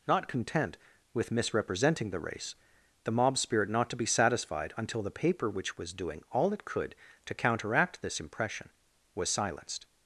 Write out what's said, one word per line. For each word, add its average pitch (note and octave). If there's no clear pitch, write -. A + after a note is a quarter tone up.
Not F3
content B2
with A2+
misrepresenting A2+
the F#2
race, -
the -
mob B2+
spirit G#2+
not A#2
to -
be A#2+
satisfied A2
until A2+
the G2
paper D3+
which G2
was E2+
doing E2+
all E3
it G3+
could -
to -
counteract A#2+
this -
impression -
was F#2
silenced. -